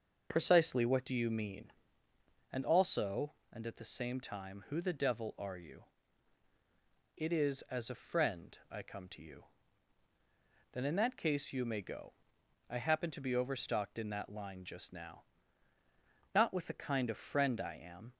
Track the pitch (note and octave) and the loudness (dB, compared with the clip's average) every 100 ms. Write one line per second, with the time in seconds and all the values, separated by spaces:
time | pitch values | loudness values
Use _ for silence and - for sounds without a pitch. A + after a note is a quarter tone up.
0 | _ _ _ E3 - F3 D#3+ B2+ A#2+ C3 | _ _ _ 2 8 8 8 4 4 4
1 | - B2+ A#2 A2 G#2 F#2+ - - _ _ | 2 0 2 0 -2 -6 -12 -20 _ _
2 | _ _ _ _ _ C3 C3 E3+ F#3 - | _ _ _ _ _ -4 4 4 4 2
3 | G2+ G2+ D3 - _ A2+ A2+ - A#2 - | 0 0 -4 -8 _ -8 -8 -6 -6 -2
4 | B2 B2+ - G#2 F#2+ G2 - D3+ F3+ D3+ | -2 -4 -6 -8 -8 -12 -6 -2 -2 0
5 | C3+ A#2 A2 - G2+ F2+ D#2+ C#2 - _ | 0 0 -4 -4 -6 -6 -10 -14 -18 _
6 | _ _ _ _ _ _ _ _ _ _ | _ _ _ _ _ _ _ _ _ _
7 | _ - D#3+ E3 C#3+ C3 - B2+ A#2 B2 | _ -6 0 2 2 0 -4 -4 -4 -8
8 | - E3+ C3+ F2 E2+ - - G#2 - G2+ | -2 2 2 0 -10 -18 -10 -10 -8 -10
9 | F#2 - D#2+ C2+ - _ _ _ _ _ | -10 -12 -12 -14 -18 _ _ _ _ _
10 | _ _ _ _ _ _ _ B2+ C3+ F3 | _ _ _ _ _ _ _ -4 0 2
11 | A#3+ - D#3+ C#3+ - C3 A#2+ G#2+ G2 C2+ | 0 0 0 0 -2 -2 0 -2 -4 -8
12 | - _ _ _ _ _ _ A#2+ B2 D#3 | -10 _ _ _ _ _ _ -4 0 0
13 | E3+ D3+ C3 B2 B2+ C3 - A2 G2+ - | 0 -4 0 0 0 -4 0 -2 -2 -4
14 | G#2+ G#2 - G#2 G2+ F#2+ F#2 F2+ - F2 | -2 -2 -4 -6 -8 -8 -10 -10 -10 -10
15 | E2 - _ _ _ _ _ _ _ _ | -10 -14 _ _ _ _ _ _ _ _
16 | _ _ _ F#3+ A3+ F3+ - - - C3+ | _ _ _ 4 4 2 -4 -8 0 0
17 | A#2+ G#2+ - C#3+ C#3 A2+ F2 E2 F2 F2 | 2 -2 -2 2 2 2 -4 -8 -12 -12
18 | A#2 | -14